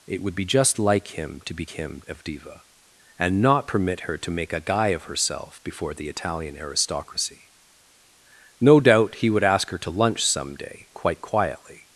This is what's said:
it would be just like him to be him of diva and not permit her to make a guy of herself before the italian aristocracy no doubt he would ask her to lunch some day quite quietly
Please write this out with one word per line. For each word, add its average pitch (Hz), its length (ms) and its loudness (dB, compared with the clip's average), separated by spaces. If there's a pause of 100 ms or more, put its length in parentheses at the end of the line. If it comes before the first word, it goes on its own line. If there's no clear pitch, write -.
it 95 140 -6
would 95 140 -4
be 95 100 -2
just 131 340 4
like 101 300 2
him 73 360 -10
to - 80 -10
be 82 160 -6
him 73 380 -10
of - 160 -12
diva 71 400 -12 (540)
and 92 240 2
not 135 260 4
permit 92 340 -2
her 82 160 -6
to - 140 -8
make 85 220 -4
a 82 60 -4
guy 104 300 -2
of 82 140 -2
herself - 600 -8
before 78 300 -8
the 76 160 -8
italian 80 480 -8
aristocracy - 960 -6 (1080)
no 143 200 10
doubt 113 360 6
he 113 140 0
would 104 140 2
ask 98 260 4
her 90 100 -8
to - 100 -8
lunch 107 340 0
some 69 320 -2
day - 380 -16
quite - 280 -4
quietly - 720 -4